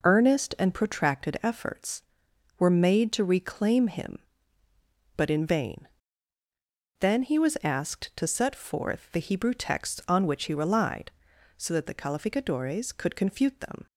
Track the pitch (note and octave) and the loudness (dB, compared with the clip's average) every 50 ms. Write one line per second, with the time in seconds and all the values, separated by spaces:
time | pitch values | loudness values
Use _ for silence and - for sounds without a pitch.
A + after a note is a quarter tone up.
0 | - F3 F#3+ A3 A#3+ C4 C#4 C#4 - - - - F#3+ F#3 F3+ - A3 G#3 - - | 6 6 6 8 8 6 6 4 0 -6 -2 0 0 0 2 0 -2 -2 0 0
1 | E3 D3 C#3 - - - - - - A3+ A3+ - - - - _ - - - - | 0 0 0 0 -4 -6 -6 -2 -4 -4 -4 -4 -8 -8 -8 _ -10 -10 -10 -12
2 | _ _ _ _ _ _ _ _ _ _ _ _ F3+ F3+ F3+ F3 F3 F3+ F#3+ G#3+ | _ _ _ _ _ _ _ _ _ _ _ _ 4 4 6 6 6 4 4 4
3 | A#3 A3 - - G#3 F3+ F#3 F#3 - - - - G#3 G#3+ A#3+ B3+ B3 G#3 - - | 2 2 0 -2 2 2 2 2 0 -4 -6 -2 0 2 4 4 4 2 0 -6
4 | - - - - _ _ _ _ _ _ _ _ _ _ _ _ _ _ _ _ | -10 -10 -12 -14 _ _ _ _ _ _ _ _ _ _ _ _ _ _ _ _
5 | _ _ _ - D3+ D3 D3+ D3+ D#3+ D#3 E3+ D#3 B2 G2 - - - - _ _ | _ _ _ -4 0 0 0 0 2 0 0 0 0 -6 -8 -12 -16 -20 _ _
6 | _ _ _ _ _ _ _ _ _ _ _ _ _ _ _ _ _ _ _ _ | _ _ _ _ _ _ _ _ _ _ _ _ _ _ _ _ _ _ _ _
7 | - F#3+ G#3+ B3 C4 - D4+ D#4 D#4+ D#4 D4+ - - D#3 C3+ C3+ D3+ - - _ | 0 2 2 2 2 2 2 2 2 2 0 0 -2 0 0 0 -2 -4 -8 _
8 | - - _ - E3 D#3+ - - D#3 C4+ - - - - - D3 - - - - | -12 -14 _ -4 -4 -2 0 0 0 -2 -2 -8 -10 -8 -6 -4 -4 -4 -6 -6
9 | - _ - F3 - - G3 F#3+ - A#3+ B3 - - - D3 - - - - - | -10 _ -6 -6 -2 -2 -2 0 0 -2 -2 -2 -4 -4 -4 -4 -4 -8 -10 -10
10 | - - F3+ F#3 G3 D#3 C#3+ - - - D3+ D3 D3+ E3+ G#3 A3+ G3 - - - | -2 0 2 2 2 0 -2 -2 -4 -4 -2 -2 0 0 2 0 0 0 -4 -8
11 | - - _ _ _ _ _ _ _ _ _ - - - E3+ D#3+ D3 - - - | -12 -16 _ _ _ _ _ _ _ _ _ -12 -6 -2 -2 -2 -2 -4 -12 -8
12 | - C#3 C#3+ D3+ - A3 - C#4 C4+ - D#3 B2+ B2+ C3 D3 G#3 B3+ - - - | -6 -6 -6 -4 -4 -4 -4 -2 -2 -2 -2 -2 -2 -4 -4 -6 -6 -8 -10 -4
13 | - - - - G3+ G3 - - C4+ C#4 - _ - - - - - _ _ | -6 -6 -2 0 -2 -2 2 0 0 0 0 _ -12 -12 -12 -16 -16 _ _